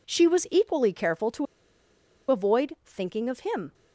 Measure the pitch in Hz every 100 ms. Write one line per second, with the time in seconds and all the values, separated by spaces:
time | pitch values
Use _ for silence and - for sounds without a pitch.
0 | - - 339 349 - 339 - 311 226 180
1 | 175 165 220 - 285 _ _ _ _ _
2 | _ _ - 247 202 226 285 330 _ -
3 | 185 214 233 247 392 415 151 _ _